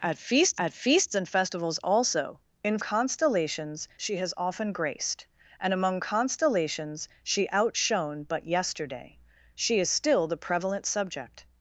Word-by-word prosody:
At 165 -3 -1
feasts 300 +10 +4
at - - 0
feasts 295 - +4
and 190 -4 -1
festivals 180 -3 0
also, 220 +6 +2 0.2
in 210 +1 +1
constellations 190 - 0
she 205 -3 -2
has 185 0 -2
often 185 +4 -3
graced, - - -3 0.3
and 185 0 0
among 185 0 +1
constellations 180 - 0 0.2
she 195 -1 +1
outshone 190 -7 +1
but 160 +2 -5
yesterday, 160 - -3 0.4
she 230 -3 +2
is 175 -3 +2
still 290 - +3
the 170 0 -3
prevalent 190 +5 -2
subject. 170 - -4
185 Hz, 135 wpm, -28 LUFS, 165-215 Hz, 0.4 s, feasts